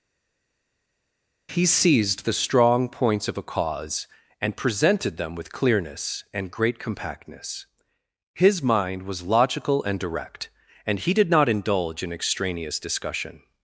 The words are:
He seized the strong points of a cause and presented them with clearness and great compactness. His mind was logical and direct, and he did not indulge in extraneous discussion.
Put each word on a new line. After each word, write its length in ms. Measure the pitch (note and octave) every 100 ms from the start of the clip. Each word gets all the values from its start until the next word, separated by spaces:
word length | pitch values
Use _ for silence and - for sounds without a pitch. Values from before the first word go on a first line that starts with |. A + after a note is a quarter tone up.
| _ _ _ _ _ _ _ _ _ _ _ _ _ _ -
He 140 | - F3
seized 600 | - F3 C3 G2+ - -
the 60 |
strong 560 | G#2 - C3 A#2 B2 B2
points 400 | - A#2+ G#2+ -
of 80 | G2
a 60 |
cause 640 | - - E2 D2 D#2 - - _ _ _
and 160 | A2 -
presented 600 | A2+ G#2 D#3+ G#3 G#2 E2
them 180 | E2
with 160 | E2+ E2
clearness 720 | - C3 G#2+ D#2+ C#2+ - - -
and 200 | G#2 F#2
great 260 | - A2+ A#2
compactness. 880 | - G#2 E2+ D#2 - C#2 - - - _ _ _ _ _ _
His 280 | - F#3 F#3+
mind 400 | C3 A2 F#2 F#2+
was 220 | F#2+ F2+
logical 580 | F2 A2+ B2+ D3+ - C#3+
and 160 | G2+ G2
direct, 500 | F2+ D#2+ - - - _ _ _ -
and 140 | G2
he 120 | E3
did 160 | F#3 F3+
not 200 | E3 C3+
indulge 560 | G#2+ G2+ G2 E2+ D#2+
in 80 | F2+
extraneous 680 | E2+ - - F#2+ E2+ D#2 -
discussion. 600 | E2 - D#2+ - D#2 D2+ _ _